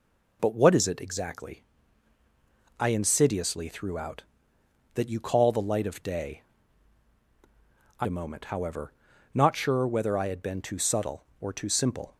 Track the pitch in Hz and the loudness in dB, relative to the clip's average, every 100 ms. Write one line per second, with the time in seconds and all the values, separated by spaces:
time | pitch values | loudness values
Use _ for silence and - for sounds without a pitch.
0 | _ _ _ _ 110 113 151 170 92 85 | _ _ _ _ 0 6 8 8 2 -4
1 | 92 95 87 - - - _ _ _ _ | -6 -6 -6 -8 -14 -16 _ _ _ _
2 | _ _ _ _ _ _ _ - 120 110 | _ _ _ _ _ _ _ -2 0 2
3 | 101 - 147 101 85 85 82 - 98 82 | 2 4 4 4 -4 -6 -10 -8 -6 -6
4 | 107 - - _ _ _ _ _ _ - | -8 -12 -20 _ _ _ _ _ _ -4
5 | 120 110 - 120 120 110 101 107 101 - | -2 -4 0 4 4 4 0 -2 -2 -6
6 | - 87 71 73 _ _ _ _ _ _ | -8 -6 -6 -12 _ _ _ _ _ _
7 | _ _ _ _ _ _ _ _ _ _ | _ _ _ _ _ _ _ _ _ _
8 | 113 87 82 76 - 98 87 76 73 _ | -4 -4 -6 -10 -8 -4 -4 -6 -12 _
9 | _ - _ 123 147 - - 127 127 117 | _ -20 _ 4 4 4 0 0 0 0
10 | 107 101 98 90 95 95 - 95 - 113 | 0 0 -2 -4 -6 -6 -6 -4 0 0
11 | 98 71 _ _ 98 - 104 - 131 - | -2 -8 _ _ -10 -6 -2 0 0 -2
12 | - | -12